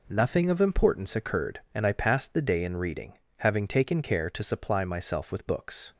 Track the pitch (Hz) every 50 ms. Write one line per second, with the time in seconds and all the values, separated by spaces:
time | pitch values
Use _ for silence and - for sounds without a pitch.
0 | _ - 101 104 117 - - 175 170 180 180 175 196 196 185 - - 92 - -
1 | 95 - - 110 - - - 90 69 52 - - - _ _ 107 107 101 101 -
2 | - 110 120 135 - - _ 165 147 127 90 85 87 87 90 87 90 87 78 -
3 | 57 57 - _ _ _ _ _ - 110 104 107 101 - - 131 131 - 175 165
4 | 147 - - 85 80 87 - - 104 - 113 - - - 107 98 95 90 87 87
5 | - - 87 76 71 - - - - - 78 - - - - - - - _